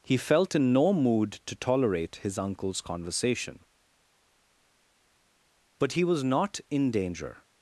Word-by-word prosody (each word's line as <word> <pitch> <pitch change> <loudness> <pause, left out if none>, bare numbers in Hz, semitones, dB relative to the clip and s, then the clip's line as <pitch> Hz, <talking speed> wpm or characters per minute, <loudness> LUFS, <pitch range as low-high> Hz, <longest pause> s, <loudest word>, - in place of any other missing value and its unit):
He 130 - +1
felt 155 +8 +2
in 130 -5 +4
no 150 +10 +5
mood 115 - +2
to - - -7
tolerate 125 -10 0
his 100 -2 -6
uncle's 95 -1 -4
conversation. 90 +7 -3 2.2
But 140 -2 0
he 175 +5 +2
was 175 -6 +1
not 185 +11 0
in 140 -2 +1
danger. 90 -7 -4
125 Hz, 125 wpm, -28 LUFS, 100-140 Hz, 2.2 s, no